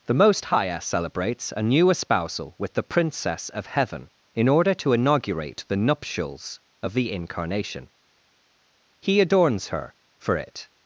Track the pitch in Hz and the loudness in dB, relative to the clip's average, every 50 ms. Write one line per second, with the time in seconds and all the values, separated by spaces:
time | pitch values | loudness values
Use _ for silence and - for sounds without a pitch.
0 | _ - 120 139 196 214 196 - - - 175 123 101 92 87 80 - - - 87 | _ 0 4 6 6 6 4 2 -2 0 0 0 0 -2 -4 -6 -4 -2 -2 -2
1 | 87 80 _ 90 92 107 120 - - - - 107 107 113 127 151 175 185 185 - | -2 -2 _ -2 -2 -2 -4 -6 -8 -8 -4 -2 0 2 4 4 6 4 4 2
2 | - _ 113 92 85 80 - - 78 71 - - 101 95 _ - 107 _ - 170 | 0 _ 0 0 0 -4 -8 -10 -10 -12 -8 -8 -8 -4 _ -4 -4 _ 0 0
3 | 165 160 - - - 92 82 - - - - 95 101 - - 139 131 - - 67 | 0 0 -4 -4 -4 -4 -6 -6 -8 -10 -10 -10 -10 -4 -2 -2 -2 -2 -4 -14
4 | 62 - _ _ _ _ _ 110 113 127 139 160 175 196 185 - - 143 120 117 | -14 -16 _ _ _ _ _ 0 2 4 4 4 4 2 0 0 2 2 2 4
5 | 120 139 151 139 - 104 90 78 76 71 - - - _ 98 98 107 131 151 - | 4 2 2 2 0 -2 -4 -4 -4 -8 -10 -14 -6 _ -2 0 2 2 0 0
6 | - - - - 82 71 69 67 - - - - _ _ _ _ - 95 101 127 | -4 -8 -4 -4 -4 -4 -6 -12 -14 -16 -16 -16 _ _ _ _ -8 -4 -2 -2
7 | 123 101 95 90 85 - - - 82 82 92 104 98 - - 67 64 - _ _ | -2 -2 -4 -6 -8 -6 -6 -6 -4 -4 -4 -4 -4 -6 -10 -12 -14 -16 _ _
8 | _ _ _ _ _ _ _ _ _ _ _ _ _ _ _ _ _ _ _ _ | _ _ _ _ _ _ _ _ _ _ _ _ _ _ _ _ _ _ _ _
9 | - - 196 202 190 160 196 190 175 147 113 95 - - - 78 64 60 _ _ | -2 2 4 4 4 6 6 6 6 4 2 0 -4 -4 -6 -6 -6 -10 _ _
10 | _ _ _ _ - - 92 78 69 - _ - - _ _ _ _ | _ _ _ _ -2 0 0 0 -2 -8 _ -18 -18 _ _ _ _